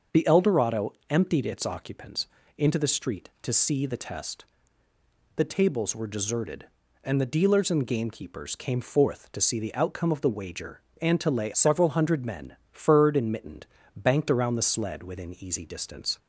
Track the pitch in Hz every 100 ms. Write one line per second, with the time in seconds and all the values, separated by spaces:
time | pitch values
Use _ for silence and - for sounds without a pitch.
0 | _ 160 165 165 196 175 117 113 107 _
1 | _ 151 190 156 113 98 - 90 - -
2 | - - - _ _ - 147 151 147 -
3 | - 95 - _ - 117 - 139 135 123
4 | - 85 - - - _ _ _ _ _
5 | _ _ _ - 156 - 190 131 101 110
6 | 110 104 104 117 104 69 - _ _ _
7 | - 139 127 156 196 202 196 160 120 117
8 | 113 - 92 - 73 - - 127 - 147
9 | 127 - - - - 117 107 123 - -
10 | 170 147 139 104 95 85 80 - _ _
11 | 160 170 160 123 107 - 151 151 170 156
12 | 160 160 117 85 67 - _ - - 151
13 | 151 147 113 110 - 76 - _ _ -
14 | 123 143 151 123 120 120 - - 101 76
15 | 90 92 87 87 92 90 78 82 - 71
16 | - -